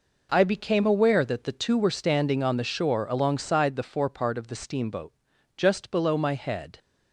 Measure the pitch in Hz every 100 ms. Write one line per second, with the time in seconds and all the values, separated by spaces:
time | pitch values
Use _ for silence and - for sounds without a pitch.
0 | _ _ _ 160 190 208 - 208 208 202
1 | 226 208 127 123 - - - 233 202 -
2 | 170 147 147 135 131 123 120 - 165 113
3 | 107 127 139 143 - 156 147 127 - 151
4 | 139 - 120 117 113 120 - 139 113 101
5 | 80 _ _ _ _ - 185 196 - 175
6 | 165 156 147 139 - 101 76 - _ _
7 | _